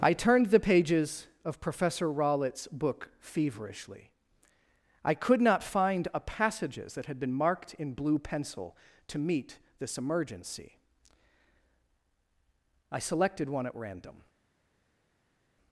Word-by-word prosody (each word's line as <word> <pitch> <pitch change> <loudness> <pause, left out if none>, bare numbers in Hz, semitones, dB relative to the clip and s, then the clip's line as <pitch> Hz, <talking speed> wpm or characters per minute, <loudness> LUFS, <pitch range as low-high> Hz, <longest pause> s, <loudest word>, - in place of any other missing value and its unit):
I - - +7
turned 240 +7 +6
the 220 +2 +8
pages 165 -5 +3 0.2
of 160 - -6
Professor 170 0 -1
Rollitt's 145 -3 0
book - - -4
feverishly. 120 -10 -6 1.0
I 155 - +4
could 245 - +4
not 230 -2 +6
find 190 -3 +1
a - - -2
passages 215 - -3
that 130 -3 -7
had 145 -4 -9
been 135 -2 -2
marked 165 +7 0
in 150 -5 -7
blue 150 +4 +1
pencil 145 0 -7 0.3
to 150 - -6
meet 150 -4 -3 0.2
this - - -6
emergency. 135 - -5 2.1
I - - -3
selected 185 -2 0
one 135 -2 -3
at 125 - -9
random. 105 -6 -13
155 Hz, 120 wpm, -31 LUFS, 140-180 Hz, 2.1 s, the